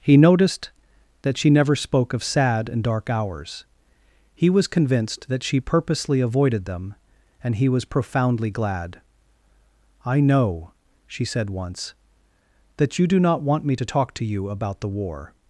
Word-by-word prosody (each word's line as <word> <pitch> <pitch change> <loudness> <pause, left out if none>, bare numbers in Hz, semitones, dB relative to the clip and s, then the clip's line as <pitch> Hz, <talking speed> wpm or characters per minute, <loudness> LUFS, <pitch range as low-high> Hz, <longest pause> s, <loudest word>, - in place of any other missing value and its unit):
He 145 -1 +7
noticed 180 +4 +6 0.5
that 135 -2 -2
she 150 - +4
never 145 0 +5
spoke 130 -2 -1
of 125 - -3
sad 120 -6 +1
and 120 -1 -4
dark 110 0 -3
hours. 110 -7 -5 0.7
He 170 - +3
was 195 0 +4
convinced 130 - -1
that 130 -1 -3
she 140 - 0
purposely 150 -1 0
avoided 125 -4 +1
them 95 +1 -10 0.5
and 120 -2 -2
he 135 +5 +2
was 125 -3 0
profoundly 125 -4 -1
glad. 95 -5 -6 1.1
"I 130 +4 +1
know," 120 - +2 0.4
she 125 - -5
said 110 -3 -3
once, 95 -2 -8 0.8
"that 145 +3 0
you 180 0 +3
do 190 +1 +4
not 170 -2 +3
want 145 +1 0
me 135 -2 +1
to 125 - -5
talk 130 +2 -1
to 115 - -5
you 100 -2 -5
about 100 -2 -7
the 105 - -4
War." 95 -8 -8
125 Hz, 165 wpm, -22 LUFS, 105-145 Hz, 1.1 s, He